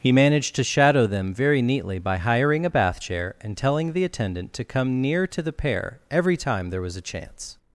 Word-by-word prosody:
He 130 Hz, -, +4 dB
managed 140 Hz, +1 st, +5 dB
to 135 Hz, -, +1 dB
shadow 140 Hz, 0 st, +5 dB
them 100 Hz, -2 st, -3 dB
very 140 Hz, +6 st, +2 dB
neatly 120 Hz, -7 st, -1 dB
by 95 Hz, +1 st, -2 dB
hiring 135 Hz, -, +2 dB
a 175 Hz, -, 0 dB
bath 90 Hz, -, +1 dB
chair 90 Hz, +1 st, -5 dB
and 105 Hz, -4 st, -10 dB
telling 150 Hz, +7 st, 0 dB
the 185 Hz, 0 st, +1 dB
attendant 95 Hz, -, -5 dB
to 125 Hz, -, -6 dB
come 130 Hz, 0 st, -1 dB
near 165 Hz, +7 st, +1 dB
to 175 Hz, -1 st, -6 dB
the 160 Hz, -1 st, -4 dB
pair 135 Hz, -2 st, -4 dB
every 180 Hz, +3 st, +2 dB
time 90 Hz, -, -3 dB
there 95 Hz, 0 st, -5 dB
was 90 Hz, +1 st, -8 dB
a -, -, -11 dB
chance. -, -, -11 dB
130 Hz, 215 wpm, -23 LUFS, 95-145 Hz, -, managed